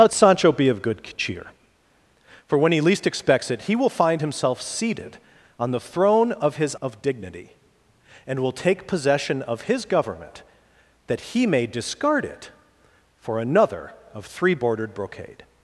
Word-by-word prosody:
Let 225 - +8
Sancho 190 -5 +7
be 145 -2 +2
of 125 -7 +1
good 110 0 -4
cheer; - - -6 1.0
for 150 - +2
when 160 +3 +4
he 165 - +4
least 175 +6 +3
expects - - +1
it - - -4
he 205 - 0
will 250 0 +3
find 165 -5 +1
himself 135 -4 -2
seated 210 - -5 0.4
on 120 +1 -2
the 125 -1 -2
throne 210 - +3
of 150 0 -1
his 150 -2 -2
of 120 -5 -9
dignity, 95 -11 -7 0.7
and 130 0 -5
will 130 -1 -1
take 185 +1 -1
possession 140 -5 0
of 115 -2 -6
his 230 +2 -1
government 225 - -3 0.7
that - - -5
he 245 +1 +3
may 125 - +2
discard 275 - -1
it - - -14 0.6
for 115 -1 -5
another 115 - +2 0.2
of - - -14
three 185 0 +1
bordered 110 - -3
brocade. 100 -1 -12
145 Hz, 160 wpm, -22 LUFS, 120-190 Hz, 1.0 s, Let